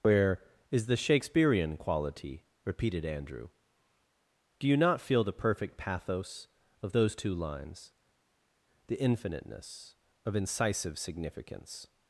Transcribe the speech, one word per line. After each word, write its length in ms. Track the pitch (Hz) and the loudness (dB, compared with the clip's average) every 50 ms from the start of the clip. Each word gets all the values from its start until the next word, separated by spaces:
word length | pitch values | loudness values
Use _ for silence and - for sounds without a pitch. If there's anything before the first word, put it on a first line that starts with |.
| - | 8
"Where 400 | 107 104 101 98 95 92 - - - _ _ _ _ | 8 8 8 6 4 2 0 -4 -20 _ _ _ _
is 160 | 143 120 110 | -2 -2 2
the 100 | 120 123 | 0 -2
Shakespearean 800 | - - - 151 139 - - - 165 160 151 123 92 82 78 78 | 0 4 4 4 4 2 2 2 4 6 6 4 4 2 0 -4
quality?" 720 | - - - 82 76 73 73 71 - - 71 67 78 _ _ _ _ _ | -6 -4 -2 -2 0 -2 -4 -6 -8 -12 -12 -12 -12 _ _ _ _ _
repeated 400 | 101 92 - 117 113 90 85 78 | -8 -4 -2 -2 -2 -2 -2 -4
Andrew. 440 | 80 76 73 71 67 67 57 57 - _ _ _ _ _ _ _ _ _ _ _ _ _ _ _ _ _ _ _ _ _ | -4 -6 -6 -8 -10 -10 -12 -12 -14 _ _ _ _ _ _ _ _ _ _ _ _ _ _ _ _ _ _ _ _ _
"Do 100 | _ 139 | _ 2
you 80 | 139 143 | 2 4
not 240 | 143 165 180 170 - | 6 6 4 2 0
feel 240 | - - 135 120 107 | 0 2 2 2 2
the 80 | 101 | 2
perfect 460 | - - - 113 101 - 107 92 - | -2 0 0 0 0 0 -4 -8 -8
pathos 720 | - - 101 92 90 - - 92 92 95 - - - - _ _ _ _ _ _ _ | -10 -6 -6 -6 -4 -4 -4 -4 -4 -4 -8 -12 -16 -18 _ _ _ _ _ _ _
of 120 | - 98 | -8 0
those 220 | - 120 110 107 - | 2 4 4 4 2
two 200 | - - 104 92 | -2 -4 -2 -2
lines, 580 | 85 82 76 73 69 69 76 80 - - - _ _ _ _ _ _ _ _ _ _ _ _ _ _ _ _ _ _ _ | -2 -2 -4 -6 -8 -10 -12 -14 -16 -18 -20 _ _ _ _ _ _ _ _ _ _ _ _ _ _ _ _ _ _ _
the 100 | - 117 | -6 -4
infiniteness 1000 | - 139 123 120 117 - 98 80 69 - - 52 - - - - - - - _ _ _ _ _ _ _ | 0 2 2 2 0 -2 -6 -6 -6 -8 -10 -14 -14 -14 -16 -18 -18 -20 -20 _ _ _ _ _ _ _
of 100 | 110 98 | -2 -2
incisive 640 | 107 98 92 - - 117 107 101 - - 90 76 | -2 -2 -2 -2 0 0 0 0 -2 -4 -6 -6
significance? 920 | - - - 78 85 82 76 - - - - - - - - - - - _ _ _ _ | -8 -10 -10 -8 -6 -6 -6 -8 -10 -14 -12 -14 -14 -14 -16 -16 -16 -16 _ _ _ _